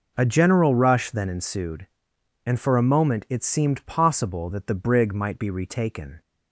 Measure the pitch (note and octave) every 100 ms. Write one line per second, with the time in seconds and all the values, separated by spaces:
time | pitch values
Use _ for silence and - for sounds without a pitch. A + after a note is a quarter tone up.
0 | _ - B2+ D3 F3 F#3 D#3 B2 B2+ B2
1 | - A2 G2 F2+ - G2+ E2+ D#2 F#2+ _
2 | _ _ _ _ - B2 - B2 B2 D3
3 | D#3+ A2+ - B2 - D#3 D3 C3+ - -
4 | E3 D3 G#2 F2 E2+ G2+ - G2 A#2 B2
5 | A2+ G2+ G#2 - G#2 F#2 F#2 - A2+ -
6 | C#2+ D#2 _ _ _